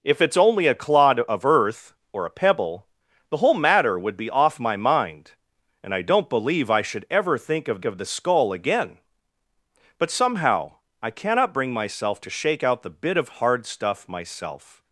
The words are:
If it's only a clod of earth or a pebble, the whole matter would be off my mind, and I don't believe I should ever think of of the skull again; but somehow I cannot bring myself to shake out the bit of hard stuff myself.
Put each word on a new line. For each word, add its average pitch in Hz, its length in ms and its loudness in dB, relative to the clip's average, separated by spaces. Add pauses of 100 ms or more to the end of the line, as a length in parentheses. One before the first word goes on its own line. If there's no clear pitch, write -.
If - 180 2
it's 170 160 2
only 202 300 4
a 127 80 4
clod 143 440 4
of 113 260 -2
earth 127 480 2 (180)
or 95 140 -6
a 82 60 -8
pebble, 104 560 -2 (420)
the 156 80 -4
whole 262 160 4
matter 156 460 2
would 98 180 -6
be 110 120 -8
off 147 300 2
my 113 160 -2
mind, 101 580 -2 (500)
and 98 100 -6
I 92 80 -2
don't 175 280 0
believe 127 400 -2
I 107 120 2
should 104 280 -8
ever 175 280 0
think 156 300 -6
of 101 160 -4
of 101 140 -6
the 95 80 -8
skull 147 460 0
again; 101 460 -4 (1000)
but 165 120 -2
somehow 147 640 0 (280)
I 113 100 -6
cannot 233 420 -2
bring 131 180 -4
myself 107 500 -4
to 95 80 -16
shake 151 340 -4
out 127 180 0
the 110 80 -12
bit 151 280 -4
of 127 120 -2
hard 123 360 -2
stuff - 440 -6
myself. 85 800 -12